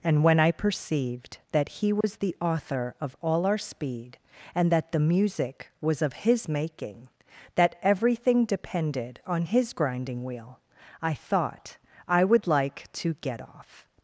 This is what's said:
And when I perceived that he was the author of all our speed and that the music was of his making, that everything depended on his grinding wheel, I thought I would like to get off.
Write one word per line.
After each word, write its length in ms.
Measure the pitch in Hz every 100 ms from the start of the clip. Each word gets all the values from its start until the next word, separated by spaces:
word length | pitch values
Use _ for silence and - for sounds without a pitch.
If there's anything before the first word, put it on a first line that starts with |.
And 200 | 170 151
when 160 | 160 165
I 120 | 160
perceived 840 | - 208 - - 151 127 120 - - _
that 180 | 151 143
he 240 | - 208
was 240 | 208 208 -
the 180 | 196 -
author 540 | 170 160 - 135 123 -
of 160 | 143 -
all 240 | 165 165
our 140 | 190 208
speed 580 | - - 143 120 123 - _ - -
and 160 | 180 175
that 200 | 165 -
the 80 | 156
music 720 | 151 175 208 - 131 - - _
was 220 | 156 156
of 120 | 151
his 340 | - 220 240 -
making, 640 | 151 160 - 113 104 131 _ _ - -
that 200 | - 175 -
everything 600 | 196 196 233 240 254 240
depended 760 | 233 196 - 175 156 139 120 123 -
on 160 | 170
his 320 | 165 233 233
grinding 500 | - 143 127 127 123
wheel, 360 | 127 120 117 127 _ _ - -
I 120 | 160
thought 640 | 151 - 190 143 - - - _ - -
I 160 | 175
would 240 | 190 233 180
like 420 | 147 139 - -
to 220 | - 170 151
get 200 | 135 117
off. 440 | 127 - - - _ _